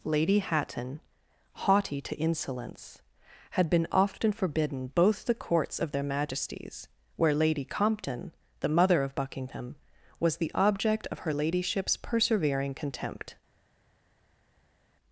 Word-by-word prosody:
Lady 155 +6 +3
Hatton, 145 -6 -2 0.5
haughty 195 -8 +2
to - - -6
insolence, 145 -6 -4 0.5
had 180 -3 +2
been 165 0 +3
often 195 +3 +3
forbidden 150 - -2
both 195 +4 +4
the 240 - +2
courts 170 -7 -1
of 165 -4 -2
their 140 - -1
majesties, 140 -1 -4 0.3
where 155 -2 +4
Lady 155 -2 +2
Compton, 190 - -2 0.3
the - - 0
mother 175 0 +5
of 135 0 -4
Buckingham, 130 -1 -6 0.4
was 165 -1 +2
the 165 -2 -2
object 215 +2 +2
of - - -7
her 155 - -2
ladyship's 180 +6 +1
persevering 150 - +1
contempt. 140 -2 -7
160 Hz, 120 wpm, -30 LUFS, 140-190 Hz, 0.5 s, mother